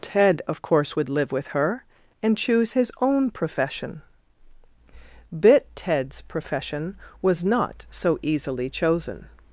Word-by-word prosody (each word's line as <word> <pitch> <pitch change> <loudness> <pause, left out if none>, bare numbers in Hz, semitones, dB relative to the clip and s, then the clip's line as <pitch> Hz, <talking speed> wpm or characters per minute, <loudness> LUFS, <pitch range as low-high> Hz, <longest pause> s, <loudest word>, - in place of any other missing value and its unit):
Ted, 200 -5 +3
of - - -5
course, 150 -3 +1
would 150 -3 -1
live 140 0 -1
with 135 +2 -3
her, 155 - -1 0.4
and 220 0 +3
choose 230 0 +2
his 250 -2 +2
own 270 0 +3
profession. 155 - -4 1.4
Bit 215 - +7
Ted's 145 -6 -3
profession 155 +3 -6 0.3
was 180 -2 +2
not 235 +6 0
so 170 -4 0
easily 135 -4 -2
chosen. 165 +3 -2
165 Hz, 125 wpm, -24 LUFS, 145-215 Hz, 1.4 s, Bit